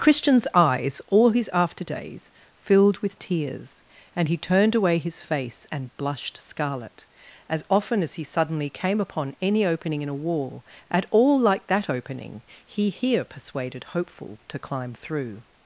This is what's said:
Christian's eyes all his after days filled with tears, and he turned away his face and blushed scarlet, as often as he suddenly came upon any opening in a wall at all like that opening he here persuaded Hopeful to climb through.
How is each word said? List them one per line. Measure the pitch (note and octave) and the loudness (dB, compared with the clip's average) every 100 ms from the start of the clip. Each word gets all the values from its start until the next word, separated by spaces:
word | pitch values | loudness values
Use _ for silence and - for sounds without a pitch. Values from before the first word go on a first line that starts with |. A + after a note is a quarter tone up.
Christian's | - D4 - B3+ - | 4 4 4 4 4
eyes | F3+ D#3 B2+ C3 - - | 4 4 2 -2 -6 2
all | G3+ A#3+ | 4 6
his | A3+ G#3 | 4 0
after | F3+ F3 - | 0 -2 -4
days | E3+ - D3+ - - _ _ _ | -8 -8 -8 -14 -18 _ _ _
filled | - G3 G3+ G3 | 2 6 6 2
with | G3+ - | -6 -8
tears, | - F3 C#3+ A#2 B2 - _ - _ | -4 -4 -2 -8 -12 -20 _ -20 _
and | - D#3 | -4 -2
he | |
turned | E3 - F#3 G#3+ | -2 2 4 4
away | A3+ F#3+ E3+ | 4 2 2
his | D3+ - | -2 -10
face | - D3 B2 - - | -4 -4 -4 -10 -10
and | D3 B2+ | -8 -8
blushed | - C#3 C#3 - - | -6 -4 -4 -10 -12
scarlet, | - - C#3+ C3+ A2+ - - _ - - - | -14 -6 -4 -4 -10 -18 -20 _ -20 -20 -6
as | D#3+ - | -6 2
often | G3 - A3+ | 0 2 -2
as | D#3+ | -2
he | - | -4
suddenly | D3 - D#3 D#3+ D3 | -4 -2 0 -2 -4
came | - F#3 G#3+ | -4 -2 -2
upon | G3 - C#3 - | -2 -4 -6 -4
any | F#3 G#3+ | 0 2
opening | F#3+ E3 E3+ D3+ | 2 0 -2 -4
in | C#3+ | -4
a | |
wall | C#3 D#3+ D#3+ C3 - - - _ | -4 -2 -2 -4 -8 -16 -20 _
at | F3 - | -2 2
all | G#3+ C4 C#4 | 4 6 4
like | A3+ G3 - | 4 2 0
that | F#3+ G3+ | -2 0
opening | B2+ - B2+ A2+ A2 _ - | -4 -6 -12 -10 -14 _ -20
he | _ - G#3 | _ -2 -2
here | - B3+ A3+ | 0 0 0
persuaded | A#2+ - - C#3 B2+ C3+ | -2 -12 -10 -8 -8 -10
Hopeful | - F3 F3 - - G#2+ - | -6 -6 -6 -10 -16 -14 -12
to | C3+ | -12
climb | - C3+ B2 | -6 -6 -6
through. | A#2+ - D#3 B2 G#2 - _ | -10 -8 -6 -6 -10 -18 _